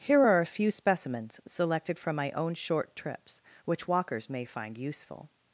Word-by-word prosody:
Here 285 0 +8
are 210 -9 +9
a 170 - +3
few 215 +3 +1
specimens 135 - +1
selected 170 0 0
from 160 -3 -3
my 140 -1 -1
own 165 +2 -1
short 165 -1 -2
trips - - -8 0.2
which 170 0 -2
walkers 180 -11 0
may 125 -2 -5
find 110 -2 -9
useful. 140 +4 -7
165 Hz, 175 wpm, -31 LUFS, 130-180 Hz, 0.2 s, are